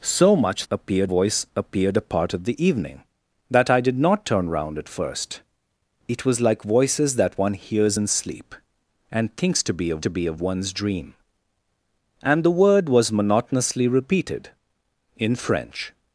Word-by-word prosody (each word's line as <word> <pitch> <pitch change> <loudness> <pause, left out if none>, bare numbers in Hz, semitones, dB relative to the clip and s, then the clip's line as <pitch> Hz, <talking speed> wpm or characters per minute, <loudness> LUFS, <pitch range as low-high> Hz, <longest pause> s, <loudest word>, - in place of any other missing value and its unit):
So 190 +4 +5
much - - 0
appeared 95 0 -1
voice 95 +3 +1
appeared 95 0 -1
a - - +2
part 85 +4 -3
of 90 -2 -6
the 120 - -4
evening 75 - -1 0.5
that 125 +1 +4
I 125 0 +6
did 130 +1 0
not 200 +8 +2
turn 95 -6 0
round 75 -2 -4
at 75 - -10
first; - - -6 0.6
it 120 +2 -6
was 125 -2 +3
like 110 -2 0
voices 135 +1 +3
that - - 0
one 100 +1 0
hears 105 +1 0
in 105 -1 -1
sleep - - -3 0.6
and 110 0 -3
thinks 180 -1 +1
to - - -3
be 85 -2 -3
of 80 -1 -7
to - - -3
be 85 -2 -3
of 80 0 -7
one's 95 +2 -3
dream. 100 -2 -5 1.1
And 145 +4 +2
the 170 0 +4
word 200 -2 +5
was 120 -3 +4
monotonously 120 +4 +1
repeated, 130 +7 -1 0.7
in 110 +2 0
French. 125 - -4
110 Hz, 165 wpm, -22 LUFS, 95-130 Hz, 1.1 s, I